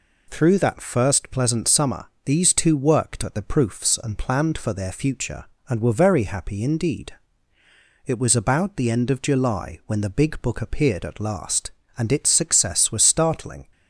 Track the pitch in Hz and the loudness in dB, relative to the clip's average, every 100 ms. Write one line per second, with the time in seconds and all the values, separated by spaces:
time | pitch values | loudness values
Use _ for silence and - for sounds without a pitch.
0 | _ _ _ - 160 196 131 - - 123 | _ _ _ 2 4 4 0 -4 -4 0
1 | 131 - - 127 123 117 - - 143 92 | 2 2 -2 -2 0 0 2 2 0 -4
2 | - _ - 156 180 - 165 151 139 143 | -12 _ -2 2 4 4 2 2 2 2
3 | - - - - - 156 110 - - - | 0 -8 -8 -8 -2 0 0 -2 -2 -2
4 | 110 104 - 131 160 156 - 98 92 - | -4 -6 -2 0 0 -2 -6 -6 -8 -4
5 | 139 127 - - - _ - 117 120 113 | -4 -4 -8 -10 -14 _ -6 0 0 4
6 | 190 170 98 98 - 101 123 156 170 110 | 4 4 0 -6 -6 -4 -2 -2 -2 -4
7 | - - _ _ _ _ _ _ _ _ | -12 -20 _ _ _ _ _ _ _ _
8 | - 113 123 120 104 139 196 - 117 117 | -6 -2 2 2 2 0 0 -2 -2 0
9 | 120 135 - 135 127 101 - 82 - 107 | 0 -2 0 0 0 -2 -8 -14 -6 -4
10 | 104 120 156 - 123 - - - 147 87 | -2 0 0 0 -4 -4 -6 0 0 0
11 | 80 - 104 95 78 - - _ _ - | -8 -6 -6 -6 -4 -4 -4 _ _ -6
12 | 110 139 - - 165 - 95 - - 113 | -2 0 2 2 4 2 2 2 2 4
13 | - - 160 - - - - _ | 2 4 2 0 -8 -16 -18 _